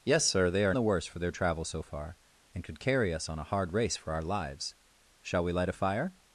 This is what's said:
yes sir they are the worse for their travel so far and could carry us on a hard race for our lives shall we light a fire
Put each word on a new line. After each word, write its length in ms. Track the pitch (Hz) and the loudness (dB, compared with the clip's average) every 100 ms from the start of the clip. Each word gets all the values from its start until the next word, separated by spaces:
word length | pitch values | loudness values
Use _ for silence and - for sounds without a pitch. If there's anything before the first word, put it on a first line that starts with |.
yes 220 | - 156 | 2 4
sir 240 | - 95 90 | 4 4 4
they 160 | 95 | 4
are 80 | 104 | 4
the 100 | 92 | 4
worse 240 | 110 92 - | 4 2 0
for 120 | 85 | -4
their 140 | 87 | -4
travel 340 | - 90 82 80 | 0 0 0 -4
so 160 | 82 | -6
far 340 | - 76 76 - _ _ _ | -8 -8 -10 -12 _ _ _
and 100 | 95 | -10
could 160 | - 82 | -10 -6
carry 320 | 131 135 101 | 0 2 2
us 160 | 78 - | 0 -4
on 100 | 78 | -8
a 60 | |
hard 300 | 76 101 90 | -4 -2 0
race 220 | 98 117 - | 0 0 -2
for 180 | - | -4
our 80 | 80 | -4
lives 520 | 80 101 76 69 - - _ _ _ _ | -2 -4 -4 -8 -10 -12 _ _ _ _
shall 240 | - 92 | -2 0
we 80 | 87 | 2
light 160 | 87 90 | 2 0
a 60 | |
fire 400 | - 95 104 180 - _ | 0 0 0 -2 -6 _